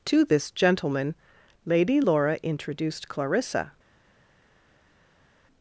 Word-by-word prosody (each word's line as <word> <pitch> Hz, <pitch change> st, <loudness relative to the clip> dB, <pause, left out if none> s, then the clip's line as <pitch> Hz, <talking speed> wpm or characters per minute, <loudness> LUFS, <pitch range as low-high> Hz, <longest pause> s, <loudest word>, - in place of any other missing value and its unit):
To 310 Hz, 0 st, +4 dB
this 150 Hz, -, +1 dB
gentleman 150 Hz, -6 st, +1 dB, 0.5 s
Lady 175 Hz, -, +3 dB
Laura 155 Hz, -, +2 dB
introduced 155 Hz, 0 st, -6 dB
Clarissa. 150 Hz, -, -2 dB
160 Hz, 75 wpm, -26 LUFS, 145-180 Hz, 0.5 s, To